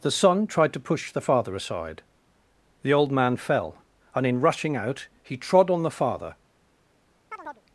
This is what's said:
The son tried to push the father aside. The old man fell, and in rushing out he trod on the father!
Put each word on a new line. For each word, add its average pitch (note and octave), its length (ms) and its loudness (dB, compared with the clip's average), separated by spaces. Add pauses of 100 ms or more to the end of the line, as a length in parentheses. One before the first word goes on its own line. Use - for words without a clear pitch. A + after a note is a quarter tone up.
The C#3+ 100 0
son G3 360 4
tried D#3 280 2
to C#3 60 -8
push - 320 -4
the C#3 100 -6
father A#2 340 0
aside. E2+ 480 -8 (800)
The C#3 100 2
old C#3+ 180 2
man B2+ 240 2
fell, G#2+ 480 -4 (320)
and C3 100 0
in B2 140 0
rushing D3+ 380 0
out A#2 320 -8 (140)
he B2+ 140 -12
trod F#3 320 4
on E3+ 140 0
the D#3+ 160 -4
father! E2+ 380 -4 (1400)